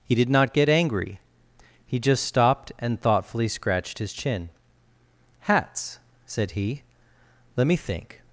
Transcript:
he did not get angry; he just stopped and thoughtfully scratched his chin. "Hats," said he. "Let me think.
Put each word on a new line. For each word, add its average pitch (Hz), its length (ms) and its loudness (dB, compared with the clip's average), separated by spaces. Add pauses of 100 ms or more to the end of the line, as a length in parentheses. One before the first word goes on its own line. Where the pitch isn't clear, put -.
he 123 120 0
did 120 140 2
not 135 240 2
get 147 160 2
angry; 110 500 0 (680)
he 127 140 -4
just 131 260 2
stopped 123 560 2
and 117 220 -4
thoughtfully 113 460 0
scratched - 520 -4
his 107 140 -6
chin. 92 360 -6 (920)
"Hats," - 580 -2 (260)
said 104 260 -4
he. 104 320 -4 (760)
"Let 127 100 2
me 175 80 4
think. - 460 -8 (120)